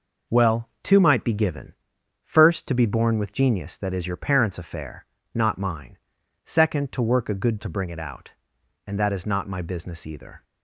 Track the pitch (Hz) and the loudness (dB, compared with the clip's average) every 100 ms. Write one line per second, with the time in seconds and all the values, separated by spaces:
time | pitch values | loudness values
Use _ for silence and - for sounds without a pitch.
0 | _ _ _ 117 117 113 - _ - 196 | _ _ _ 4 4 2 -6 _ 2 4
1 | 175 131 - 107 101 71 53 _ _ _ | 6 2 0 0 0 -2 -14 _ _ _
2 | _ _ _ 160 160 170 - 123 113 113 | _ _ _ 6 6 4 -2 2 2 2
3 | 117 110 101 - 135 101 73 - 95 92 | 2 0 -2 0 2 2 -4 -6 -4 -2
4 | 87 87 - 143 110 - 85 80 69 - | -4 -6 0 2 2 -2 -8 -8 -8 -12
5 | _ _ _ 117 110 - 98 80 69 - | _ _ _ -2 0 0 -4 -4 -12 -20
6 | _ _ _ _ - - 160 147 139 - | _ _ _ _ -2 2 2 0 -4 -2
7 | 113 127 113 98 117 107 92 92 90 82 | 0 0 0 -2 0 -2 -6 -6 -6 -6
8 | 76 62 - _ _ _ _ _ - 101 | -10 -12 -18 _ _ _ _ _ -8 -2
9 | 104 98 107 98 - 92 85 87 92 85 | 0 0 -2 -4 -2 -6 -4 -6 -6 -8
10 | 78 73 57 52 _ _ | -8 -10 -12 -20 _ _